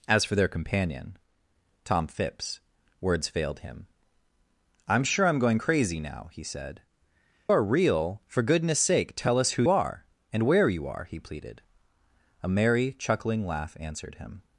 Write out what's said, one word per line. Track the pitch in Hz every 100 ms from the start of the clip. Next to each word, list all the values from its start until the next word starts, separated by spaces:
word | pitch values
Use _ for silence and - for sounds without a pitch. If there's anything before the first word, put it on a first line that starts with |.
| -
As | 110
for | -
their | 101 92
companion, | 85 80 98 90 65 - - _ _ _ _ _ _
Tom | - 90 80
Phipps, | - 90 - - - _ _ _ _
words | 92 85 -
failed | 85 71 73
him. | - 62 - _ _ _ _ _ _ _ _ _ -
"I'm | 110
sure | 135 - 185
I'm | 147
going | 120 110
crazy | - 160 104 80
now," | 76 64 80
he | -
said. | 78 - 67 - _ _ _ _ _ _ -
"Are | 190
real, | 101 143 170 85 82 104 _
for | -
goodness' | 113 165 165 151
sake | - 170 87
tell | - 123 120
us | 127
who | - 147
are | 190 76 - _ _ _
and | 110
where | 113 185 160
you | 85 69
are?" | -
he | - 82
pleaded. | - 76 58 - _ _ _ _ _ _ _ _
A | 90
merry, | 98 113 120 131
chuckling | 135 - 110 113 110
laugh | 95 76 76 -
answered | 78 78 - -
him. | - 98 _